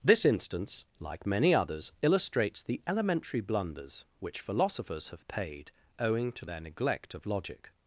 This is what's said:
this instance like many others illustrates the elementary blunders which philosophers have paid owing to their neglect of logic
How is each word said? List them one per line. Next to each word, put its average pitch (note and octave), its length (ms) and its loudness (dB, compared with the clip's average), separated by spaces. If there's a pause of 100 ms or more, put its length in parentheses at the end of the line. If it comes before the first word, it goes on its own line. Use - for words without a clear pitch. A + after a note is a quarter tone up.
this G3+ 220 6
instance G2 600 2 (140)
like D#2 280 -6
many A2 260 4
others E2+ 380 0 (100)
illustrates D3 640 2
the - 240 -4
elementary F3+ 540 0
blunders F2+ 640 -4 (160)
which - 220 -8
philosophers G#2 680 -2
have - 200 -12
paid D2+ 440 -6 (260)
owing A#2 340 0
to - 140 -12
their E2+ 160 -8
neglect E2+ 560 -4
of D#2+ 100 -10
logic G2+ 460 -4 (140)